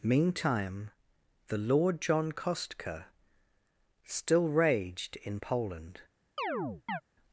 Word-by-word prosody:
Meantime 120 - +2 0.6
the 110 - -1
Lord 150 - +3
John 160 -1 +2
Kostka 175 +2 -5 1.0
still 165 0 +3
raged 110 - +2
in 100 0 -7
Poland. 95 -7 -4
130 Hz, 75 wpm, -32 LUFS, 100-160 Hz, 1.0 s, Lord